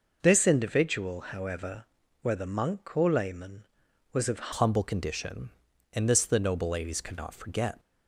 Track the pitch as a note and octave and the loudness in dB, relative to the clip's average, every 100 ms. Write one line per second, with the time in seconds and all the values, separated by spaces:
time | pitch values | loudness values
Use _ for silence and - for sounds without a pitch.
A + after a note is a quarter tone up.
0 | _ _ E3+ B2+ F#3+ C#3 A2 C#3 D#3+ - | _ _ 6 6 6 4 4 2 2 -2
1 | F#2 F2+ - G2 F#2+ F2+ F#2 G#2 - _ | -4 -8 -10 -8 -6 -6 -8 -10 -16 _
2 | _ _ B2 G2+ F#2 G2+ C3 G3+ - D3+ | _ _ -4 -2 -2 -2 -2 -4 -4 0
3 | F3 D3 F#2+ F2 F#2 G2 - _ _ _ | 2 2 -2 -8 -14 -16 -20 _ _ _
4 | _ C3 A#2+ A2 - - A#2 G#2+ G2 G2 | _ -2 -2 -4 -8 0 2 2 0 -2
5 | D#2+ - - G#2 B2+ _ _ _ _ A#2+ | -4 -6 -10 -10 -14 _ _ _ _ -2
6 | A2 A#2+ - A2+ F#2+ F2+ E2+ E2+ E2 E2 | 4 4 4 2 2 0 -2 -2 -4 -6
7 | - F2 D#2 - - G2+ A2+ - _ _ | -8 -10 -10 -12 -6 -2 -4 -6 _ _